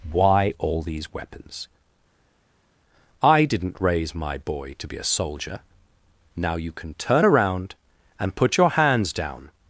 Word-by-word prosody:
"Why 95 Hz, +4 st, +3 dB
all 80 Hz, -, -3 dB
these 80 Hz, -1 st, -9 dB
weapons? -, -, -12 dB, 1.5 s
I 155 Hz, -1 st, +7 dB
didn't 90 Hz, -, -4 dB
raise 85 Hz, -3 st, 0 dB
my 75 Hz, -4 st, -6 dB
boy 70 Hz, -1 st, -8 dB
to -, -, -9 dB
be -, -, -11 dB
a -, -, -11 dB
soldier! 75 Hz, -1 st, -2 dB, 0.8 s
Now 85 Hz, -1 st, -3 dB
you 80 Hz, 0 st, -7 dB
can 80 Hz, -2 st, -13 dB
turn -, -, +3 dB
around 95 Hz, 0 st, +3 dB, 0.4 s
and 95 Hz, +1 st, -4 dB
put 125 Hz, -, +2 dB
your 175 Hz, -2 st, +6 dB
hands 130 Hz, -, +3 dB
down." 70 Hz, -4 st, -8 dB
85 Hz, 140 wpm, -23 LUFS, 75-95 Hz, 1.5 s, I